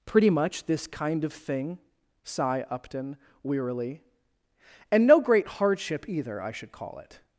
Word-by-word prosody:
"Pretty 220 -1 +6
much 165 0 0
this 160 -2 -2
kind 155 +1 -3
of 155 -1 -3
thing," 150 +2 -6 0.4
sigh 130 0 -2
Upton, 135 +3 -8 0.3
wearily. 130 0 -4 0.9
"And 220 +3 +6
no 305 +2 +10
great 230 -7 +4
hardship 195 -6 -1
either, 125 - -6
I - - -7
should - - -12
call - - -13
it." - - -21
155 Hz, 145 wpm, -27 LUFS, 135-195 Hz, 0.9 s, no